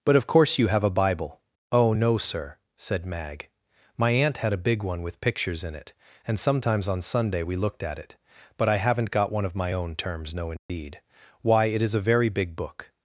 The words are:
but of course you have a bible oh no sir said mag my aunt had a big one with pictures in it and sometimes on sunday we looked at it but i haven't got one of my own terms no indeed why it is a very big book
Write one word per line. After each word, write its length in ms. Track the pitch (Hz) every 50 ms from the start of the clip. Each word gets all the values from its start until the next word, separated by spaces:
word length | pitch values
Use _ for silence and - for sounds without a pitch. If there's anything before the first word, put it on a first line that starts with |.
| _
but 120 | 143 139
of 100 | 139 120
course 320 | - - 165 156 - -
you 100 | - 120
have 160 | 98 104 107 98
a 60 | 101
bible 520 | 92 98 95 98 92 78 85 73 - _ _ _ _ _ _ _
oh 220 | - 123 120 113
no 240 | 110 104 113 117 117
sir 400 | 104 - - - 82 76 71 - _ _ _ _
said 280 | - - - 101 90 85
mag 440 | 92 87 85 80 73 76 76 - _ _ _ _ _ _ _ _ _ _ -
my 140 | 117 117
aunt 260 | 120 127 143 151 131 -
had 140 | - 110 101
a 40 | 92
big 240 | 87 120 117 107
one 200 | 101 92 90 85
with 180 | 85 85 - _
pictures 420 | - 120 113 - - 92 85 80 87
in 100 | 82 76
it 180 | 76 - - _ _ _ - - _ _
and 140 | - 113 -
sometimes 480 | - 143 139 139 120 117 110 104 95 104
on 140 | 95 92
sunday 400 | 92 - - 120 117 107 92 85
we 160 | 82 85 92
looked 260 | 92 104 104 - _
at 160 | - 80 71 69
it 160 | 71 _ - _ _ _ _ - - _ _
but 120 | - 113 107
i 80 | 107
haven't 340 | 98 101 120 120 117 113 104
got 220 | - 107 104 98
one 120 | 104 104 101
of 100 | 92 85
my 200 | 95 90 90
own 220 | 92 92 87 85 82
terms 380 | - - 92 85 80 80 78 82
no 160 | 87 85 82
indeed 500 | 82 - _ - 90 82 73 73 - - _ _ _ _ - - _ _
why 260 | - 113 110 110 113
it 140 | 110 110 110
is 140 | 113 107 107
a 60 | 107
very 280 | 95 110 117 120 120 113
big 280 | 95 101 95 87 80
book 340 | 80 82 73 - - - - _ _